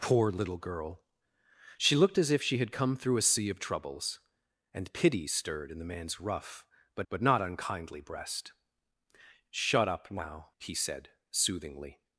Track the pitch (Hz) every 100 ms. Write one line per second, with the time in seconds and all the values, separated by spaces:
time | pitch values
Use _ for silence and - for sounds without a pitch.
0 | - 123 110 95 92 87 90 87 78 87
1 | _ _ _ _ _ _ - - - 143
2 | 190 190 147 147 - 127 117 - 131 131
3 | 135 120 - - 101 95 - 82 69 69
4 | - - _ _ _ _ _ - 95 -
5 | 175 110 73 - - 76 71 80 82 85
6 | 82 - 95 92 - - _ _ _ -
7 | 98 92 127 123 92 90 - 95 80 73
8 | 73 73 - - - _ _ _ _ _
9 | _ _ - - _ - - 127 101 87
10 | - 98 78 76 78 _ - - - 71
11 | - _ _ - - 90 76 71 71 -
12 | _